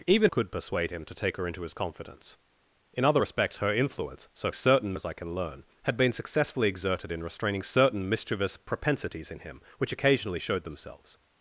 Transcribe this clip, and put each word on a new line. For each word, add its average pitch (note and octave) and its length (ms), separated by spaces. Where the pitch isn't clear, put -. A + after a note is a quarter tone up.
Even G#3+ 240
could A#2+ 260
persuade F2 400
him E2 140
to - 80
take - 240
her F2+ 100
into F2 140
his E2 120
confidence. - 640
In B2 120
other C#3+ 180
respects, - 380
her G#2 160
influence G#2+ 600
(so - 180
certain G#2+ 460
as F2 120
I E2 80
can E2+ 200
learn) D#2 320
had A2+ 120
been B2+ 160
successfully B2 560
exerted F#2 420
in E2 120
restraining G2 400
certain G#2 460
mischievous G2 480
propensities G2+ 720
in D#2+ 80
him, D2 240
which - 120
occasionally A2 480
showed F#2 260
themselves. - 520